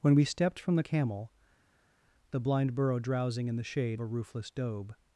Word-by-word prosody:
When 145 -1 +8
we 145 0 +8
stepped 175 +5 +1
from 180 -3 +2
the 160 - +3
Camel, 115 -10 -1 1.0
the 135 - -1
blind 135 0 +2
burro 130 -2 +2
drowsing 125 -1 -1
in 115 - -2
the 120 - -3
shade 115 -2 -2
a - - -3
roofless 115 -1 -6
dobe. 110 -5 -5
125 Hz, 185 wpm, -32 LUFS, 115-140 Hz, 1.0 s, When